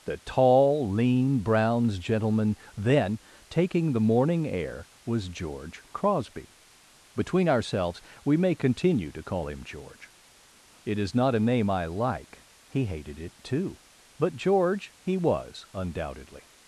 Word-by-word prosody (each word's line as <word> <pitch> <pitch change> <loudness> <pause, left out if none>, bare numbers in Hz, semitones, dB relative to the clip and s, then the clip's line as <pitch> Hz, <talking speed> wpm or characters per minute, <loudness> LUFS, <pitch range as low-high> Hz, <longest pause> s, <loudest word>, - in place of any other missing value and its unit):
The - - -5
tall, 130 0 +5
lean, 125 +5 +3
browns 110 -1 +2
gentleman, 110 +2 0 0.2
then, 110 0 +2 0.3
taking 165 -2 +1
the 115 - +1
morning 130 +9 +3
air 90 -8 -6 0.2
was 115 -5 -3
George 80 -4 -11
Crosby. - - -2 0.6
Between 180 -1 +1
ourselves 95 - 0 0.2
we 145 +1 +4
may 180 +1 +3
continue 135 - +1
to - - -12
call - - -5
him 70 -3 -11
George. - - -16 0.7
It 105 -1 -3
is 100 0 -3
not 125 0 +3
a - - +3
name 115 -1 +2
I 90 -4 -1
like; 115 +10 -5 0.3
he 135 -1 -1
hated 75 -6 -9
it 85 +2 -12
too; - - -4 0.4
but 160 -2 0
George 190 - +1
he 185 0 -2
was 170 -4 -2
undoubtedly. 90 -3 -9
115 Hz, 135 wpm, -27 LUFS, 100-140 Hz, 0.7 s, tall